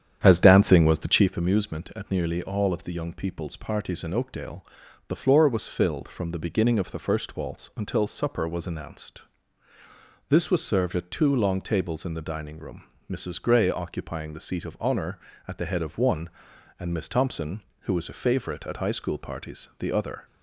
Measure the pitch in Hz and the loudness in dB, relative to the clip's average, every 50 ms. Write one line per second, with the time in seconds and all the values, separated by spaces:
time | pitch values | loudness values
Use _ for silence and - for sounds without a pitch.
0 | _ _ _ _ - 101 90 - - 98 92 98 101 - 95 85 80 78 80 - | _ _ _ _ 8 8 8 10 10 10 10 10 10 8 8 8 8 6 4 4
1 | - - - - 104 92 - 92 85 90 98 107 104 - - 80 87 - - 107 | 2 0 4 4 4 2 2 -2 0 2 2 0 0 -2 -8 -10 -10 -10 -12 -12
2 | 98 _ 95 92 85 82 85 87 - - 98 101 101 98 92 87 - 98 85 85 | -6 _ -2 -2 0 0 -2 -4 -4 -4 -2 0 0 0 0 -2 -6 -8 -6 -6
3 | 82 85 82 - - 95 - - 78 73 - - - - 107 107 - - 90 - | -6 -8 -8 -6 -6 -6 -6 -6 -8 -8 -8 -10 -8 -6 -4 -4 -4 -4 -6 -6
4 | - 80 87 113 131 - - - 71 - 80 92 _ - - - - - - _ | -4 -4 -4 -4 -4 -4 -8 -10 -10 -10 -12 -14 _ -20 -20 -20 -20 -20 -20 _
5 | _ _ - - - 127 139 156 160 139 120 107 - - - - 104 85 76 67 | _ _ -10 -2 2 4 6 6 6 4 2 0 -4 -4 0 0 2 2 2 -4
6 | - - - - 87 85 82 80 78 85 - 107 110 120 120 107 92 - - 82 | -8 -12 -8 -8 -6 -6 -4 -4 -6 -2 0 2 2 4 2 2 0 -2 -6 -8
7 | - - 101 110 - - - - 73 67 - - - - _ 117 107 - - 117 | -2 -2 -2 -2 -2 -6 -8 -6 -6 -6 -6 -10 -12 -12 _ -8 -8 -2 0 0
8 | 107 104 - - - 139 - - 82 82 82 87 82 - 82 78 71 69 - - | 0 0 -2 -4 -4 -4 -2 -4 -4 -2 -4 -4 -4 -4 -6 -6 -8 -12 -12 -12
9 | - - _ - - _ _ _ _ _ _ _ _ _ - - - - - - | -14 -14 _ -18 -20 _ _ _ _ _ _ _ _ _ -20 -20 -20 -20 -20 -20
10 | - - _ _ _ _ 139 175 - - 190 - - - 107 95 92 90 - 90 | -20 -20 _ _ _ _ 2 2 4 2 0 0 0 0 0 0 0 0 -2 -4
11 | - _ - - 156 143 139 127 104 98 95 95 - - 113 95 87 90 80 78 | -4 _ -2 0 2 2 2 2 2 0 0 -2 -2 0 -2 0 0 -2 -6 -6
12 | - 87 80 80 78 80 80 78 78 73 78 78 78 67 62 92 - _ _ _ | -4 -6 -6 -6 -6 -6 -8 -8 -8 -10 -12 -12 -12 -12 -14 -14 -20 _ _ _
13 | _ - 92 85 - 92 82 - - 120 120 120 101 90 - - 87 - - 92 | _ -8 -6 -6 -4 -6 -6 -4 2 2 4 4 4 2 0 -2 -6 -6 -8 -10
14 | - - 87 80 78 78 76 78 - - 95 87 - 85 - - 110 127 131 107 | -8 -6 -6 -6 -6 -8 -8 -8 -6 -4 -4 -4 -6 -8 -10 -4 -4 -2 -2 -2
15 | 80 85 95 _ - - - - _ - 92 - 87 80 92 87 82 76 - - | -2 -6 -8 _ -16 -20 -20 -16 _ -12 -8 -6 -6 -4 -2 -2 -4 -4 -2 0
16 | 123 127 95 78 82 80 _ - - - - - - - _ _ 92 85 85 82 | 0 0 0 -2 -6 -10 _ -20 -20 -20 -20 -20 -20 -20 _ _ -6 -4 -4 -4
17 | - - - 123 135 127 - - 78 76 90 107 _ _ _ _ _ - 95 85 | -4 -2 -2 0 0 0 -4 -6 -6 -6 -6 -10 _ _ _ _ _ -2 -2 -2
18 | - - - - - 127 127 131 - - 76 73 - - 85 - 95 101 113 - | -2 -4 -10 -4 -2 0 0 0 -2 -6 -10 -8 -8 -10 -6 -4 -4 -2 -2 -2
19 | - - 78 71 - - 67 65 - - 67 - - - _ _ 92 80 65 104 | -2 -4 -4 -4 -6 -10 -10 -10 -10 -12 -12 -12 -12 -14 _ _ -4 -2 -2 -2
20 | 104 71 - - - _ _ _ | -2 -4 -10 -12 -14 _ _ _